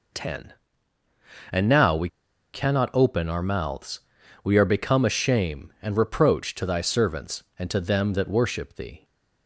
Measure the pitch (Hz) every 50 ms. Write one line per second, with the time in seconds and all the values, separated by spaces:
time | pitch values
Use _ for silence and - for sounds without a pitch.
0 | _ _ _ - - 82 73 - - - - _ _ _ _ _ _ _ _ _
1 | _ _ _ _ _ - - - - - - 92 98 110 135 151 135 87 80 80
2 | 87 87 _ _ _ _ _ _ _ _ - - - 139 139 139 123 - - 127
3 | 131 123 - 92 85 82 82 85 90 92 101 95 80 71 69 - - - - -
4 | _ _ _ _ _ - - - _ 98 101 104 101 90 104 98 - - 135 135
5 | 127 107 - - - - 127 113 95 82 73 69 - - _ _ - 107 101 107
6 | 110 - - - 156 139 85 69 - - - - 98 90 90 87 87 - - 120
7 | 113 90 78 73 62 - - - _ _ _ - 90 85 - 101 87 92 101 98
8 | 101 104 95 98 95 - 92 117 123 107 - - 71 - _ - 64 58 - -
9 | _ _ _ _ _ _ _ _ _